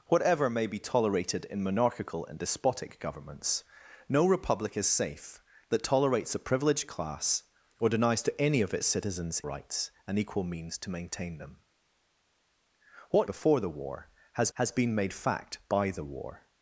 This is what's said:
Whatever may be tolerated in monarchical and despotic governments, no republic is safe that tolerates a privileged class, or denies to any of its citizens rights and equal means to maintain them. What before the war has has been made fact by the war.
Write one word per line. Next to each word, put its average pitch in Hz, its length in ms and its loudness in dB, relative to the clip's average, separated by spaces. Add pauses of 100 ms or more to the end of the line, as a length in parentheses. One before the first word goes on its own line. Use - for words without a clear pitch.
Whatever 165 420 4
may 117 180 0
be 101 120 -4
tolerated 98 640 2
in 98 180 -4
monarchical 98 640 0
and 78 140 -14
despotic - 600 -2
governments, 73 640 -6 (460)
no 147 180 4
republic 110 480 0
is 101 120 0
safe - 520 -2 (300)
that 113 140 2
tolerates 131 520 2
a - 40 -2
privileged 143 480 2
class, - 560 -2 (360)
or 113 100 4
denies 117 320 2
to - 200 -2
any 143 200 4
of 95 120 0
its - 120 -2
citizens 87 580 -2
rights - 480 -6 (160)
and 98 100 0
equal 104 260 -2
means 82 360 -6
to - 100 -8
maintain 87 480 -6
them. 69 200 -14 (1500)
What 208 200 4
before 143 380 4
the 95 80 -2
war 69 420 -8 (220)
has 117 220 2
has 123 180 0
been 120 240 2
made 98 180 2
fact - 460 -4 (100)
by 98 220 2
the 82 140 -8
war. 67 420 -12 (140)